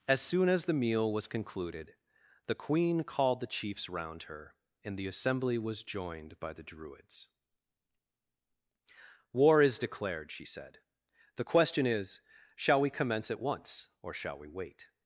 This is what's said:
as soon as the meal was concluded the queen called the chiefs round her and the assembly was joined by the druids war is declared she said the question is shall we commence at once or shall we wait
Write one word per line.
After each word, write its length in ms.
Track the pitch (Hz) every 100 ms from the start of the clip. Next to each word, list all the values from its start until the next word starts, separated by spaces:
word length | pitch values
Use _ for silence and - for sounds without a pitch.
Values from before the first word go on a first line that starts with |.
| -
as 140 | 135
soon 280 | - 180 185
as 160 | 180
the 80 | 165
meal 380 | 151 117 113 110
was 160 | 107 -
concluded 680 | 113 101 98 87 80 76 _ _ _ _ _ -
the 80 |
queen 480 | 110 - 156 170 170
called 360 | 151 - 131 123
the 80 | 123
chiefs 400 | - 104 101 -
round 360 | 90 82 80
her 320 | - 76 73 _ _ _
and 140 | 107 98
the 100 | 95
assembly 500 | - 127 131 127 120
was 260 | 110 110
joined 560 | - 101 90 80 78 80
by 140 | 80
the 100 | 78
druids 680 | 78 78 78 69 _ - - _ _ _ _ _ _ _ _ _ _ _ _ _ _ _ _ - - - _
war 300 | 123 147 156
is 160 | 143 117
declared 540 | 120 - 101 82 76
she 120 | -
said 360 | 71 - 67 - _ _ _ _ _
the 80 | -
question 420 | 120 165 156 -
is 340 | 127 110 98 - _ - -
shall 260 | - - 139
we 80 | 143
commence 420 | - 131 110 -
at 80 | 113
once 500 | 131 92 - - - _
or 120 | 90
shall 240 | - 82 71
we 100 | 76
wait 420 | 87 82 - - _